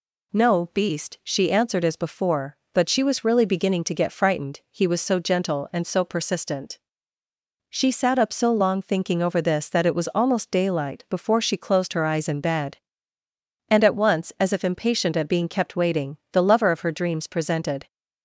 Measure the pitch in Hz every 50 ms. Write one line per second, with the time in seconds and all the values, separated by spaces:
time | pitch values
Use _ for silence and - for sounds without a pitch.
0 | _ _ _ _ _ _ - 208 233 240 208 170 175 - _ 208 208 208 156 151
1 | - - - _ _ - - - 185 160 185 208 240 233 - 180 170 165 156 _
2 | 175 156 - - 202 180 160 143 135 139 _ _ _ _ _ 190 170 - - 262
3 | 269 277 262 - - 226 233 247 233 180 185 170 - 190 190 170 165 - 165 -
4 | 160 - - - 202 190 185 - 143 135 139 - _ _ _ - 202 170 175 170
5 | - - 190 180 170 - 185 180 180 - 151 143 139 - - 170 170 - - 190
6 | 180 _ - 170 - - 185 165 - - 151 135 139 - - _ _ _ _ _
7 | _ _ _ _ _ _ _ _ _ _ _ _ _ _ - - - 262 247 -
8 | - 247 262 254 226 - - - 240 233 233 214 196 190 190 196 - - 196 190
9 | 185 - 180 170 175 175 170 175 160 165 156 151 151 - - 170 170 175 143 170
10 | 165 - - 190 240 269 254 220 - _ - 185 190 196 180 160 143 139 - -
11 | - _ - 175 - - 220 226 220 - 208 - - - 202 185 185 - - 175
12 | 160 156 156 156 156 - 147 147 - 170 165 156 143 139 - _ _ _ _ _
13 | _ _ _ _ _ _ _ _ _ _ _ _ _ _ 220 214 220 202 - 196
14 | 208 220 175 156 170 - - _ 196 180 202 185 - 180 185 - - 233 240 -
15 | - 170 156 165 151 151 180 175 170 165 - 202 180 - - 180 175 170 165 156
16 | 135 139 151 _ _ _ - 185 180 196 214 233 226 185 165 - - 170 156 -
17 | 180 175 165 160 - - - 175 160 - 170 160 165 - 139 135 - _ _ _
18 | _ _ _ _